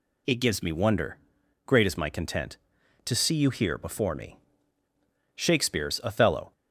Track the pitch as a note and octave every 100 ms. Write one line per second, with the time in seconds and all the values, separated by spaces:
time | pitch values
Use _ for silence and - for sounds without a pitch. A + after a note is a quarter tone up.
0 | _ _ - A#2+ A#2+ G2+ F2 D#2 G#2+ G2+
1 | C#2 - _ _ _ _ - B2+ G2 -
2 | D2+ - D#2+ F2 C2 - _ _ _ _
3 | - B2 - D#3+ C#3 - F#2+ B1+ F2+ -
4 | G2+ C#2+ G#1+ - _ _ _ _ _ _
5 | _ _ _ - - E3 - E2 D2 -
6 | - - A2 C#2+ - _ _